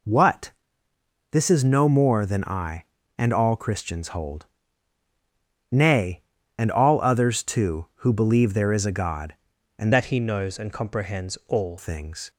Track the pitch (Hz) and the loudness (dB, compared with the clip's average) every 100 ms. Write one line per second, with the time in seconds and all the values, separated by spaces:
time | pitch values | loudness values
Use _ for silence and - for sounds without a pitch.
0 | - 117 180 - - _ _ _ _ _ | 2 4 4 2 -14 _ _ _ _ _
1 | _ _ _ 151 151 165 131 139 147 139 | _ _ _ -2 2 2 4 4 4 4
2 | 139 110 101 101 95 95 82 82 _ _ | 4 2 0 -2 -2 -6 -6 -10 _ _
3 | _ - 120 107 113 113 - 101 - 85 | _ -2 0 2 2 0 -4 -6 -6 -8
4 | 82 87 76 76 - _ _ _ _ _ | -8 -8 -8 -10 -16 _ _ _ _ _
5 | _ _ _ _ _ _ _ 127 156 135 | _ _ _ _ _ _ _ 2 4 4
6 | 92 90 _ _ _ - 110 113 135 151 | 0 -8 _ _ _ -4 -2 2 2 4
7 | 127 123 120 110 - 123 98 80 - _ | 2 2 2 0 -4 -2 -2 -2 -10 _
8 | 127 107 110 120 120 104 104 104 101 95 | 0 2 2 4 2 0 0 0 -2 -4
9 | 87 78 78 - _ _ _ - 107 127 | -4 -6 -10 -16 _ _ _ -4 2 2
10 | - 127 113 101 95 92 107 - 107 110 | 2 -4 -2 -4 -4 -8 -10 -8 -6 -4
11 | 95 98 92 - _ 113 90 85 - 80 | -6 -8 -8 -12 _ -2 -2 -8 -8 -8
12 | 76 82 - | -10 -12 -16